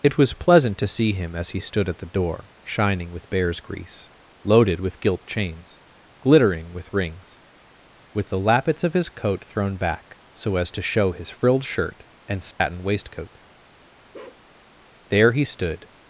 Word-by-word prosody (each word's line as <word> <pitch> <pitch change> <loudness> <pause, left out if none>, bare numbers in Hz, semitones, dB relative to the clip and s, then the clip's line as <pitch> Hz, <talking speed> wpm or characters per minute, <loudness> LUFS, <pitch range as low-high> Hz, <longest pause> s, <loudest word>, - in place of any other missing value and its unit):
It 145 -1 +4
was 140 -4 +5
pleasant 150 - +5
to 105 - 0
see 110 +1 +1
him 85 -3 -6
as 85 0 -5
he 95 - -5
stood 100 +1 -2
at 90 -4 -5
the - - -11
door, 85 -2 -3
shining 95 -5 -1
with 85 - -14
bear's 90 -3 -1
grease, - - -13 0.3
loaded 105 -5 +5
with 95 -3 -5
gilt 90 - -1
chains, 85 -6 -6 0.4
glittering 95 - +5
with 90 +2 -13
rings, 95 -3 -4 0.7
with 105 -2 -4
the 95 - -2
lappets 125 - +2
of 175 -1 0
his 175 -2 +1
coat 100 -4 -4
thrown 100 -2 -3
back 85 -4 -5 0.2
so 100 - -4
as 90 -1 0
to - - -6
show 100 -4 +2
his 85 -2 -11
frilled 130 +2 +2
shirt - - -4 0.2
and 100 -2 -5
satin 90 +1 -1
waistcoat. 100 +2 -5 1.7
There 110 +4 +7
he 145 +4 +1
stood 90 - -5
95 Hz, 165 wpm, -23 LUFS, 90-115 Hz, 1.7 s, There